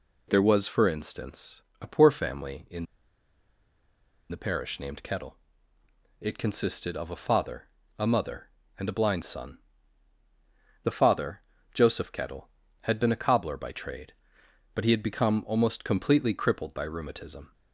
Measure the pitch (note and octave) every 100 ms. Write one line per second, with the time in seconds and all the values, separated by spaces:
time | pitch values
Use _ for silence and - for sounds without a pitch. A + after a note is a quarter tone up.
0 | _ _ - G2 G#2 G#2 - - G#2 D#2
1 | - - C2 - - - _ _ - -
2 | D3+ - C#2+ C#2 C#2 C#2+ - E2+ E2+ _
3 | _ _ _ _ _ _ _ _ _ _
4 | _ _ _ E2+ - E2 C2 - C#2+ D2
5 | - F#2+ C2 _ _ _ _ _ _ _
6 | _ _ G#2+ - G#2+ - F#2+ - F2 D#2+
7 | E2 F2 - A2 - A#1+ - _ _ -
8 | A2 A2+ - A1+ - _ _ - G2 G#2
9 | G#2+ F#2 D#2+ - B1+ C#2+ _ _ _ _
10 | _ _ _ _ _ _ _ _ A#2+ -
11 | B2+ G2+ C#2+ G2 _ _ _ - A#2 -
12 | - - B1+ C#2 - _ _ _ - A2
13 | A#2 A2 - A#2+ E2+ D2 B1 - - C2+
14 | D2+ _ _ _ _ _ _ - A2 A2
15 | G#2+ - A2+ G#2+ - A2 A2+ - - G2
16 | - D3 A#2+ G2+ - G#2+ D#2 - D2+ D#2+
17 | D2+ - D2+ C#2+ C#2+ _ _